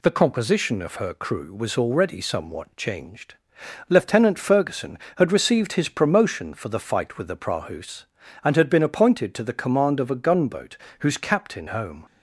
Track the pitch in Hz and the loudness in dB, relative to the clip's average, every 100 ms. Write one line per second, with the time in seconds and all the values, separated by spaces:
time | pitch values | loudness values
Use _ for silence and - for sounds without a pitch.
0 | - - 156 123 113 208 - 107 82 - | 2 4 2 2 0 0 0 -4 -6 -8
1 | 95 82 - 98 76 98 113 - 120 139 | -8 -8 -6 -6 -6 -8 -4 0 0 2
2 | 190 - - 101 80 80 78 - - 90 | 0 -2 -6 -6 -6 -12 -12 -10 -8 -8
3 | 69 104 - - _ - - - - 175 | -12 -18 -20 -20 _ -20 -18 -18 4 4
4 | - 208 226 175 - 202 185 - - - | 6 4 4 2 4 4 4 -8 -12 -16
5 | - - 175 196 - 233 208 - 165 - | -18 0 2 4 2 0 0 -4 -4 0
6 | 151 196 233 - 82 - 110 107 - 98 | 4 4 2 -2 -12 -12 -6 -6 -2 -4
7 | 80 - 87 87 - 85 - 80 - - | -4 -10 -10 -8 -4 -6 -6 -12 -12 -18
8 | _ _ - - 147 147 160 170 151 - | _ _ -20 -4 2 2 4 4 2 4
9 | 226 233 107 - 117 - 127 135 143 143 | 4 4 -2 -4 -6 -4 -2 2 2 0
10 | 127 131 160 180 135 73 64 - - _ | -2 -2 2 2 0 -4 -14 -20 -20 _
11 | 147 139 - 202 - - 78 110 98 73 | -4 -4 -2 -2 -2 -14 -8 -8 -8 -12
12 | - _ | -20 _